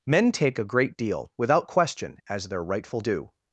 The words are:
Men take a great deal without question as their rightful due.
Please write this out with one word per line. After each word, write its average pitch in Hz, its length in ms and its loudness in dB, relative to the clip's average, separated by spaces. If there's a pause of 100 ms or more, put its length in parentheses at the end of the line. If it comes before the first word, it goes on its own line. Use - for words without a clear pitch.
Men 196 240 4
take 139 260 0
a 110 80 -2
great 127 320 0
deal 92 400 -4
without 131 300 2
question 151 500 -2 (100)
as 101 200 -6
their 95 160 -6
rightful 98 380 -4
due. 104 320 -4 (220)